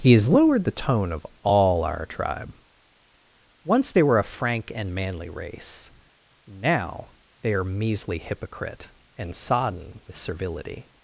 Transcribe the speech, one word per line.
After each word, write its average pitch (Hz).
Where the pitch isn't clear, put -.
He 127
has 110
lowered 262
the -
tone 101
of 80
all 98
our 78
tribe. -
Once 233
they 185
were 139
a 101
frank 120
and 98
manly 92
race, -
now 101
they 113
are 95
measly 101
hypocrite, -
and 87
sodden 117
with -
servility. 85